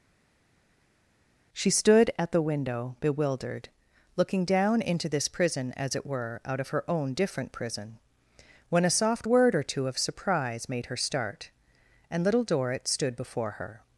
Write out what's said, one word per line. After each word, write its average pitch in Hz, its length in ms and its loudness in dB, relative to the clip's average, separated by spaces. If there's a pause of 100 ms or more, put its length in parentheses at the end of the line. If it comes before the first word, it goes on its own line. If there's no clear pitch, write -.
(1500)
She - 160 0
stood 220 480 6
at 170 140 -2
the 170 100 4
window, 127 580 -2
bewildered, 135 680 -2 (460)
looking 185 300 2
down 196 360 4
into 170 280 -2
this 143 180 0
prison 135 480 -2
as 135 200 -4
it 131 100 -4
were 120 400 -6
out 131 140 -4
of 131 100 -6
her 151 200 -2
own 143 240 0
different 160 380 -2
prison, 113 460 -8 (720)
when 175 160 4
a 175 40 4
soft 226 380 0
word 247 300 6
or 147 80 2
two 131 240 -4
of 127 120 -4
surprise 139 680 -2
made 123 180 -6
her 123 100 -8
start, - 540 -4 (600)
and 170 120 0
Little 226 220 4
Dorrit 131 420 0
stood 127 300 -2
before 117 360 -4
her. 107 280 -10 (160)